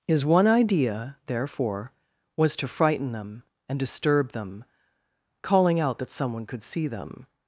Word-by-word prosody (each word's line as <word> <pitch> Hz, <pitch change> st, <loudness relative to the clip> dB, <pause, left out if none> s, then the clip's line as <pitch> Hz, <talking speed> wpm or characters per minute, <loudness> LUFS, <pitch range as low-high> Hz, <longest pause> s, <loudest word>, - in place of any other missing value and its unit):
His 155 Hz, -4 st, +2 dB
one 175 Hz, +6 st, +6 dB
idea, 140 Hz, -, +2 dB
therefore, 120 Hz, -4 st, -4 dB, 0.4 s
was 155 Hz, -1 st, +2 dB
to 135 Hz, -, -3 dB
frighten 150 Hz, -2 st, +1 dB
them 110 Hz, +1 st, -10 dB, 0.3 s
and 135 Hz, +1 st, -3 dB
disturb 145 Hz, +1 st, +1 dB
them, 105 Hz, 0 st, -10 dB, 0.8 s
calling 185 Hz, -3 st, +4 dB
out 135 Hz, -6 st, -1 dB
that 130 Hz, -, -7 dB
someone 115 Hz, -5 st, -5 dB
could 110 Hz, 0 st, -10 dB
see 160 Hz, +5 st, -4 dB
them. 115 Hz, -8 st, -11 dB
135 Hz, 145 wpm, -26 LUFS, 115-155 Hz, 0.8 s, one